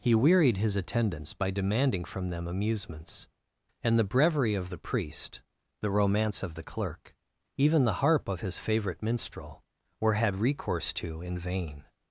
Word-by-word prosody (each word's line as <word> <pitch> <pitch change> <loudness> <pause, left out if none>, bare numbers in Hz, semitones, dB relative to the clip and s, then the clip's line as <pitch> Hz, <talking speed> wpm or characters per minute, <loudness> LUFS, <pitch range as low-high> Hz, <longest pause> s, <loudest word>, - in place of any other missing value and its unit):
He 120 -2 +4
wearied 140 - +6
his 105 0 +1
attendants 95 -5 -1
by 95 -1 -1
demanding 100 +1 +1
from 95 -1 -4
them 85 -1 -4
amusements, 95 -4 -3 0.6
and 115 0 +4
the 105 -4 +2
breviary 135 - +3
of 90 -1 -4
the 90 - -7
priest, 90 - -3 0.4
the 105 - -1
romance 105 +1 +2
of 85 -5 -5
the 80 - -8
clerk, - - -6 0.4
even 150 0 +4
the 105 -6 0
harp 155 +1 +3
of 95 -2 -3
his 95 -3 0
favourite 105 -6 -1
minstrel, 115 +2 -3 0.4
were 110 0 +3
had 105 -3 +1
recourse 100 - 0
to 80 -1 -4
in 90 0 -5
vain. 85 -5 -5
100 Hz, 165 wpm, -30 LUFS, 90-115 Hz, 0.6 s, wearied